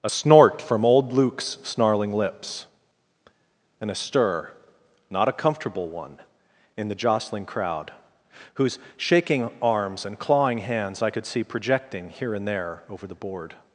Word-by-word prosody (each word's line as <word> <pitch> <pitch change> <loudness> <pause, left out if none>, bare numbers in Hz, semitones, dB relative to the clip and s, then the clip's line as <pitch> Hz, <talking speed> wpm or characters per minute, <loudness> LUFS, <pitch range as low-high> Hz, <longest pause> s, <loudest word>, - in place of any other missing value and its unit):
A - - -2
snort 155 0 +8
from 115 -1 0
old 125 +1 +5
Luke's 130 -2 0
snarling 105 -2 +1
lips; 105 0 -4 1.1
and - - -5
a - - -7
stir - - -1 0.6
not - - +2
a - - 0
comfortable 155 - -2
one 85 0 -13 0.6
in 105 -1 -6
the 105 - -5
jostling 110 0 -1
crowd, - - -5 0.6
whose 135 -2 -1 0.2
shaking 155 -9 +2
arms 105 -5 -1
and 100 +1 -10
clawing 140 -5 +2
hands 105 -2 -5
I 110 - +1
could 110 +1 -6
see 115 0 -3
projecting 115 -6 -3
here 115 +4 -6
and 100 0 -7
there 85 -5 -5
over 100 0 -13
the 90 - -14
board. 95 +2 -11
110 Hz, 150 wpm, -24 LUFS, 100-125 Hz, 1.1 s, snort